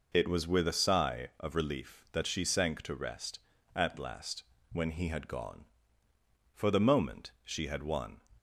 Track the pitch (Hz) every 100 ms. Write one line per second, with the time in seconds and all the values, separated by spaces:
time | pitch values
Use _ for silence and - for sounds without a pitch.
0 | _ 87 82 87 82 90 82 - - 92
1 | 71 62 64 _ 80 78 76 69 - -
2 | _ 82 - - 87 - 87 76 - 67
3 | 64 60 - - _ _ _ - 85 -
4 | 65 52 - - - _ _ - 117 80
5 | 87 78 64 62 53 50 - _ _ _
6 | _ _ _ _ _ - 104 101 110 139
7 | 69 50 - _ - - 71 71 73 76
8 | 53 - _ -